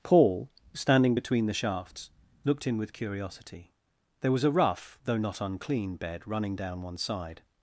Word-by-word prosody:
Paul, 140 - +6 0.2
standing 130 -3 +5
between 120 -2 +1
the 105 - -1
shafts, 90 - -4 0.3
looked 145 0 0
in 125 -3 +1
with 110 -1 -4
curiosity. 95 -4 -9 0.5
There 130 - +2
was 130 +2 +2
a 150 - +6
rough 180 +5 +1
though 120 -2 +1
not 105 -3 -3
unclean 100 0 -3
bed 85 0 -8
running 105 -2 -3
down 90 -2 -7
one 90 -1 -10
side. 85 -4 -5
105 Hz, 165 wpm, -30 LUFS, 90-125 Hz, 0.5 s, Paul